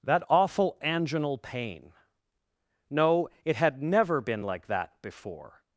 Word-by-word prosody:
That 175 - +2
awful 190 -2 +3
anginal 155 -2 -1
pain! 115 -12 -10 1.0
No, 160 +3 +3
it 160 0 -1
had 150 -5 +1
never 175 0 +2
been 110 -4 -5
like 95 -4 -6
that - - -5
before. - - -15
155 Hz, 125 wpm, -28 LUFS, 130-170 Hz, 1.0 s, awful